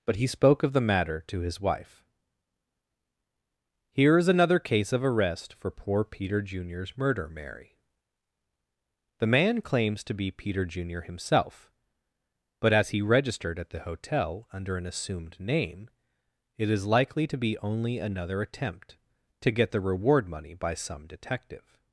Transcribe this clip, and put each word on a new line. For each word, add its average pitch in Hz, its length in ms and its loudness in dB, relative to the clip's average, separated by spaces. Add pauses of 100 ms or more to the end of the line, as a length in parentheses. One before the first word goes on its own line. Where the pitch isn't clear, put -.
But 110 100 0
he 117 120 0
spoke 139 360 6
of 139 100 -2
the 139 80 4
matter 87 460 2
to 92 140 -4
his 87 200 -4
wife. - 440 -4 (1900)
"Here 147 260 6
is 175 100 4
another 175 300 6
case 104 360 0
of 123 100 0
arrest 107 500 0
for - 160 -6
poor 101 340 -2
Peter 101 380 -4
Junior's 92 560 -10
murder, 131 300 -2
Mary. 76 500 -16 (1400)
The 113 80 0
man 185 340 4
claims 107 440 0
to 110 100 -4
be 98 160 -4
Peter 95 340 -4
Junior 85 360 -8
himself, - 680 -2 (920)
but 110 100 4
as 107 180 4
he 104 120 -2
registered 107 560 0
at 85 120 -10
the 82 100 -10
hotel 87 720 -6
under 95 240 -6
an 87 100 -6
assumed 87 540 -8
name 101 500 -4 (680)
it 107 140 0
is 101 160 2
likely 131 400 2
to 151 120 -4
be 113 220 -2
only 113 400 -4
another 95 440 -4
attempt - 560 -8 (420)
to 123 120 2
get 110 180 2
the 107 100 0
reward 98 480 2
money 78 260 -12
by 85 200 -4
some 76 320 -10
detective. - 720 -12 (140)